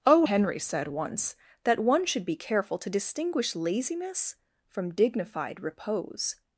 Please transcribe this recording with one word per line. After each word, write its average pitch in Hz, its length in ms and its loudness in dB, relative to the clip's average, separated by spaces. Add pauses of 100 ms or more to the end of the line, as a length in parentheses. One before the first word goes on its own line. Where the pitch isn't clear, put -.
O. 320 200 8
Henry 202 380 4
said 151 300 -4
once - 480 -6 (280)
that 233 160 4
one 269 260 4
should 196 200 -2
be 160 100 -2
careful 196 420 -2
to - 120 -6
distinguish 294 680 -2
laziness 294 800 -4 (320)
from 180 260 -6
dignified 190 680 0
repose. - 760 -6 (220)